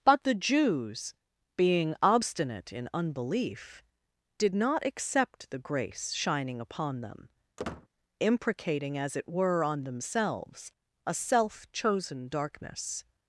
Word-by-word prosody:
But 275 +1 +8
the 265 -1 +4
Jews, 185 - +2 0.4
being 175 -4 +4
obstinate 165 - +3
in 120 0 -7
unbelief 165 - -3 0.6
did 205 -2 +3
not 265 +9 +2
accept 270 -1 0
the 135 - -6
grace 125 -7 -4
shining 130 -4 0
upon 140 +2 -5
them, 110 -3 -13 0.9
imprecating 170 -11 +1
as 140 -1 -3
it - - -3
were 180 -1 +2
on 150 -2 -1
themselves 135 - -3 0.4
a - - 0
self 225 -5 +2
chosen 180 - -1
darkness. 145 +2 -5
165 Hz, 115 wpm, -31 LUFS, 135-220 Hz, 0.9 s, But